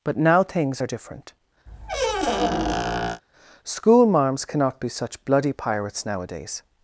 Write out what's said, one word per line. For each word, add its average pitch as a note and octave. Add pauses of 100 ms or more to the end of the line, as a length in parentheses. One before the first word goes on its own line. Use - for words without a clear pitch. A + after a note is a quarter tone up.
But D3
now E3
things C#3+
are B2+
different. - (2250)
School A#3
marms C3+
cannot C#3
be A#2+
such -
bloody C#3
pirates G#2
nowadays. F2+ (200)